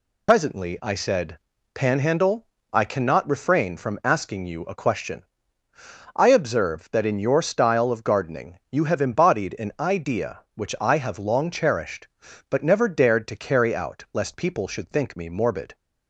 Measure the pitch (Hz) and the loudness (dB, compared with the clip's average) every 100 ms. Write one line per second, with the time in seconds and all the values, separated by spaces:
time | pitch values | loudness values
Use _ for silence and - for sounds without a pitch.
0 | _ _ - 220 156 98 90 87 107 98 | _ _ 4 4 4 -4 -6 -6 -6 -4
1 | - 95 85 82 _ _ _ - 131 135 | -2 -2 -2 -10 _ _ _ -2 0 2
2 | 147 165 190 226 _ _ _ 110 107 139 | 0 2 2 0 _ _ _ 0 0 0
3 | 123 170 147 139 - 180 98 85 110 101 | 2 2 0 -2 2 2 2 -6 -8 -4
4 | 127 147 - 98 90 82 85 - 123 104 | -4 -4 -6 -8 -8 -8 -10 -4 -2 -2
5 | - 67 _ _ _ _ _ _ - - | -8 -12 _ _ _ _ _ _ -20 -20
6 | - - 214 262 127 117 90 80 - 113 | -12 2 6 6 4 0 0 -4 -2 -2
7 | 107 101 110 147 - - 120 117 123 117 | 0 0 2 0 0 0 2 2 0 -2
8 | 117 101 80 76 62 - _ 135 156 165 | 2 0 0 -10 -14 -18 _ -2 0 0
9 | 135 113 175 110 92 - 104 - 160 196 | 0 4 4 4 -2 -6 -8 -4 -2 -2
10 | 143 110 69 - _ - 101 - 107 151 | -2 -4 -4 -10 _ -10 -8 -2 0 0
11 | 127 92 101 123 165 - 160 95 78 - | 0 -6 -2 0 -2 -2 0 0 -4 -14
12 | - _ - - _ 139 147 208 233 151 | -20 _ -20 -20 _ -2 2 2 2 4
13 | 123 113 110 107 - 131 117 90 73 - | 4 4 -2 -14 0 2 2 0 -6 -10
14 | - 110 95 - 180 180 92 - 87 151 | -8 -6 -6 -4 -6 -4 -6 -8 -4 -2
15 | 127 - 85 90 117 98 - - _ _ | -2 -8 -8 0 0 -2 -10 -18 _ _